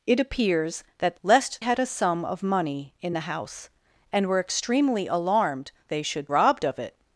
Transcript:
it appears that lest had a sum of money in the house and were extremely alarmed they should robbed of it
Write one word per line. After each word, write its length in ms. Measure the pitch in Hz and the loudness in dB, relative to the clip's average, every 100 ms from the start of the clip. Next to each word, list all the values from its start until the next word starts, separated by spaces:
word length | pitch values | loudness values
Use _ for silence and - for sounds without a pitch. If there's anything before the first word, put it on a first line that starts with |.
| - | 2
it 120 | 240 | 2
appears 640 | 269 - 214 165 160 - - _ | 2 0 2 2 0 -6 -14 _
that 200 | 180 - | -2 -2
lest 400 | 185 247 - - | 4 4 4 -6
had 200 | 233 247 | -2 0
a 60 | |
sum 400 | 254 - 190 170 | -2 0 0 0
of 180 | 160 175 | -4 -4
money 500 | 196 190 160 139 139 _ | 0 0 0 -6 -12 _
in 140 | 180 | -6
the 80 | 165 | -6
house 480 | 156 156 107 - - _ _ _ _ | -6 -8 -10 -14 -18 _ _ _ _
and 160 | 208 190 | -2 2
were 120 | 185 | 0
extremely 680 | 185 - - 254 285 220 180 | 0 -6 0 2 2 0 -2
alarmed 640 | 175 175 214 180 135 139 _ _ | -2 2 2 2 -4 -10 _ _
they 120 | 151 | -6
should 260 | 151 156 143 | -4 -6 0
robbed 380 | 143 220 - | 4 4 4
of 140 | 147 131 | -2 -2
it 180 | 113 _ _ | -10 _ _